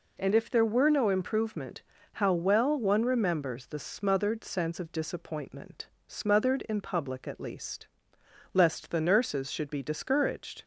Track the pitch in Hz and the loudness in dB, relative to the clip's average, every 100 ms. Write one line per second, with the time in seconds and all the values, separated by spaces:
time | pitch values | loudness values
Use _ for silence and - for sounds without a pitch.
0 | _ - 196 220 - 233 226 226 294 302 | _ -4 2 2 2 2 2 4 4 4
1 | 220 190 185 214 226 - 131 - _ _ | 4 2 0 -2 -2 -4 -8 -12 _ _
2 | - - 196 175 180 208 269 294 208 208 | -20 0 2 2 4 4 4 2 2 2
3 | 240 247 190 165 139 120 - 147 - - | 2 2 2 0 -2 -6 -6 -8 -8 -4
4 | 202 190 202 226 - - 165 170 165 160 | 0 2 0 -2 -4 -2 -2 -2 -4 -4
5 | 160 170 - 151 - 139 - - - _ | -4 -8 -6 -8 -6 -10 -14 -14 -18 _
6 | _ - 208 208 247 262 - 214 - 180 | _ -6 2 4 4 0 -2 -4 -2 -4
7 | 139 131 - - 135 - - - - _ | -2 -6 -6 -6 -8 -8 -12 -12 -16 _
8 | _ _ _ - - 185 170 - - 165 | _ _ _ -20 -2 4 4 4 -4 0
9 | 160 208 247 143 135 - 147 143 135 151 | 4 4 2 -4 -4 -6 -4 -4 -4 -6
10 | - 285 196 90 - - | 0 0 0 -2 -10 -14